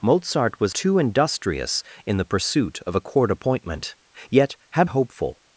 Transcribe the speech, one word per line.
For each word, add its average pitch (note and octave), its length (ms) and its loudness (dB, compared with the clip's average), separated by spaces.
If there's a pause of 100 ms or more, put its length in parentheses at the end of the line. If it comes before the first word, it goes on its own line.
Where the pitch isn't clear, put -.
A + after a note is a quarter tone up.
Mozart C3 560 0
was G2+ 140 0
too F#3+ 240 0
industrious A2 840 0 (200)
in G2+ 140 -2
the F2+ 80 0
pursuit - 640 -2
of F2 80 -6
a F#2+ 60 0
court B2 280 0
appointment, F#2+ 680 -4 (360)
yet C3 240 4 (160)
had E3+ 180 2
hopeful. A#2+ 580 -4 (140)